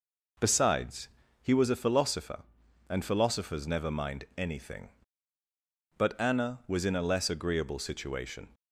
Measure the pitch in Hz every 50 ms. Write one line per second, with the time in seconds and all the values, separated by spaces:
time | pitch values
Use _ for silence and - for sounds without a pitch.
0 | _ _ _ _ _ _ _ - 120 110 - - 139 113 80 65 62 60 - -
1 | - - - _ _ _ _ _ _ - 127 131 131 120 123 120 - 117 120 135
2 | 143 - - 90 - - - - - - _ _ _ _ _ _ _ _ 92 95
3 | - - 104 104 113 117 117 - 92 - 85 76 71 78 85 82 76 80 76 76
4 | 71 71 69 69 - _ _ - 92 85 78 67 - - - 50 50 50 _ _
5 | _ _ _ _ _ _ _ _ _ _ _ _ _ _ _ _ _ _ _ -
6 | 107 107 - - 113 127 127 123 120 120 127 - - - 92 90 87 98 92 90
7 | 87 87 92 92 - - 87 76 87 87 85 82 76 65 71 69 - - 71 -
8 | - 69 67 64 62 60 - - 50 - - _ _ _